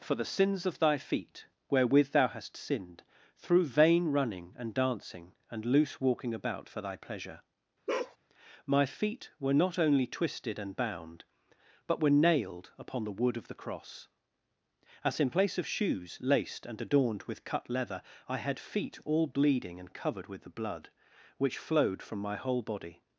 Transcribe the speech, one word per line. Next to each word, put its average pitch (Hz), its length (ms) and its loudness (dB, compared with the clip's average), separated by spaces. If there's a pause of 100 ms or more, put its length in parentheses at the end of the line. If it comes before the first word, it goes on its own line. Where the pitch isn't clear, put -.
For - 140 0
the 113 100 -2
sins 196 400 0
of 175 140 -2
thy 151 180 4
feet, - 480 -6 (240)
wherewith 135 420 6
thou 135 160 6
hast - 300 -10
sinned 90 460 -6 (340)
through 175 280 4
vain 165 420 6
running 113 500 -2
and 117 160 -6
dancing 107 600 -2 (180)
and 110 120 -6
loose 135 380 2
walking 127 320 0
about 107 340 -6
for - 140 -8
thy 95 160 -6
pleasure, 95 440 -10 (1200)
My 139 180 4
feet - 460 -6 (100)
were 139 140 0
not 175 240 2
only 143 280 2
twisted - 520 -6
and 98 180 -8
bound, 85 480 -6 (600)
but 160 140 -2
were 151 100 4
nailed 143 680 2
upon 123 260 -6
the 107 80 -4
wood 117 260 0
of 110 100 -10
the - 60 -8
Cross; - 540 -10 (920)
as 135 160 -2
in 131 120 2
place 190 280 0
of 160 120 -4
shoes 104 520 -4
laced 127 460 0
and 113 140 -8
adorned 117 420 2
with - 220 -8
cut - 260 -6
leather, 120 320 -4 (260)
I 131 100 -2
had 131 200 -4
feet - 460 -6
all 156 240 2
bleeding 127 500 0
and 90 160 -14
covered 101 320 -6
with 98 160 -10
the - 80 -14
blood 95 400 -6 (480)
which 135 200 0
flowed 127 440 2
from - 160 -8
My 101 180 -4
whole 127 260 -2
body. 98 400 -8 (160)